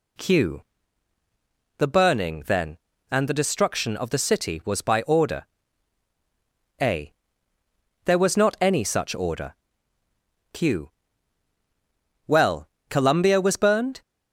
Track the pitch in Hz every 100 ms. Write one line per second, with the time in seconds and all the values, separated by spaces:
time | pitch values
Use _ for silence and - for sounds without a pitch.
0 | _ - - 180 92 69 _ _ _ _
1 | _ _ _ _ _ _ _ _ 143 185
2 | 185 127 85 78 - 95 82 76 _ _
3 | _ 131 139 147 143 - 202 - - 107
4 | 120 139 - 214 - 80 - 101 - 113
5 | - 160 151 69 - _ _ _ _ _
6 | _ _ _ _ _ _ _ _ 131 82
7 | 71 _ _ _ _ _ _ _ _ _
8 | - 180 185 208 208 - 190 165 101 101
9 | - - 90 78 69 - _ _ _ _
10 | _ _ _ _ _ - 165 95 71 _
11 | _ _ _ _ _ _ _ _ _ _
12 | _ _ - 156 117 78 - _ _ 143
13 | 135 160 190 196 190 180 208 214 254 262
14 | _ _ _